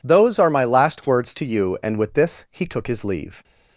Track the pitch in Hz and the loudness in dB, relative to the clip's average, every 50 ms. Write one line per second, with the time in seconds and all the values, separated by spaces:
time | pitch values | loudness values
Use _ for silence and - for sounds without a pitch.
0 | - 127 160 196 214 247 208 - 185 165 151 139 127 120 123 127 139 160 - - | 2 4 4 4 4 4 4 2 2 2 4 0 0 2 4 4 4 2 0 -4
1 | - 139 131 123 120 - - - 156 127 113 107 98 92 92 - - 107 110 107 | -2 0 0 0 0 -4 -8 -8 -6 -4 -2 0 0 0 -2 -4 -4 -6 -2 -2
2 | 107 - - 147 151 165 - - - _ _ - 180 143 - 127 107 - 120 107 | -4 -2 0 0 0 0 -2 -10 -12 _ _ -8 -8 -6 -6 -8 -6 -6 -8 -6
3 | - 101 95 78 - - - - _ _ _ _ _ _ _ | -6 -6 -6 -6 -8 -12 -16 -20 _ _ _ _ _ _ _